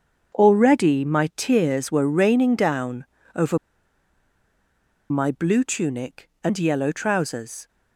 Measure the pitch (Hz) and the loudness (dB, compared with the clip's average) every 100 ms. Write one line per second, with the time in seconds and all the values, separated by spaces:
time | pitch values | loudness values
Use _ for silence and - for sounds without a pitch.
0 | _ _ _ - 208 202 247 285 170 139 | _ _ _ 4 4 6 4 4 2 0
1 | 139 151 156 - - 240 156 135 - 151 | 0 0 -2 -4 0 0 2 -2 -2 -2
2 | 139 156 196 247 254 240 185 139 127 123 | 0 2 2 2 2 0 0 -2 -6 -10
3 | - _ _ - 160 165 _ _ _ _ | -16 _ _ -4 -2 -2 _ _ _ _
4 | _ _ _ _ _ _ _ _ _ _ | _ _ _ _ _ _ _ _ _ _
5 | _ 143 139 139 170 220 254 - 156 123 | _ -2 -2 -2 0 0 -2 -4 -6 -6
6 | 127 - _ _ - 196 160 143 135 - | -10 -16 _ _ -4 -2 0 0 -2 -2
7 | 214 196 151 120 113 - - _ _ | -2 -2 -2 -8 -12 -18 -20 _ _